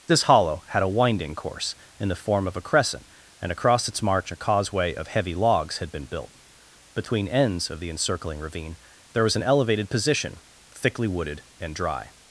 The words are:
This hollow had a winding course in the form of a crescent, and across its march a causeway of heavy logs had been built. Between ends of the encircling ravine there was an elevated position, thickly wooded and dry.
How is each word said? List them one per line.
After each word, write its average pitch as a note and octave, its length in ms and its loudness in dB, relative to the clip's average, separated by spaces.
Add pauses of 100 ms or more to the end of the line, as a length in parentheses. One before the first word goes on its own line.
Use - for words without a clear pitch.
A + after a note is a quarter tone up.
This D#3+ 160 4
hollow F2 440 6
had G2 160 0
a F#2+ 40 2
winding G2 480 0
course - 400 -8 (240)
in G2+ 100 -2
the F2+ 60 0
form G2 320 0
of F2 80 -6
a F#2 60 -6
crescent, - 440 2 (360)
and F2+ 100 -4
across A#2+ 360 2
its - 140 -6
march F#2+ 300 0
a F2 40 -8
causeway G2 580 0
of D#2 140 -8
heavy F#2 260 -2
logs F2+ 460 0
had E2 120 -8
been D2 140 -8
built. C#2+ 260 -10 (640)
Between G#2+ 340 -2
ends A2 420 0
of D#2+ 100 -10
the E2+ 100 -6
encircling E2 500 -4
ravine D#2+ 380 -10 (360)
there A#2 100 4
was A2 120 2
an F#2+ 80 -2
elevated A2 460 2
position, - 500 -2 (320)
thickly - 360 -2
wooded D#2+ 340 -4 (180)
and D#2 160 -8
dry. D2+ 360 -4 (200)